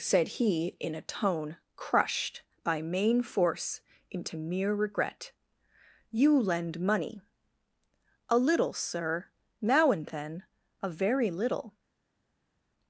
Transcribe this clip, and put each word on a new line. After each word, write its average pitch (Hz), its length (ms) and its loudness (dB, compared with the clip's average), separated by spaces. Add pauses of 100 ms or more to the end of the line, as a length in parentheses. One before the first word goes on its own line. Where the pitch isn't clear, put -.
said 220 260 2
he, 180 520 0
in 156 160 -4
a 160 60 -8
tone 165 560 -2 (180)
crushed - 680 -2 (220)
by 160 180 0
main 196 400 2
force - 600 -2 (280)
into 170 280 -8
mere 185 360 -2
regret. - 600 -2 (760)
"You 277 300 6
lend 170 400 0
money." 190 420 -2 (1080)
"A 233 80 4
little, 247 340 2
sir, 170 540 -4 (360)
now 277 300 4
and 160 160 -2
then 156 380 -10 (360)
a 190 80 -4
very 196 420 0
little." 202 440 -4 (1160)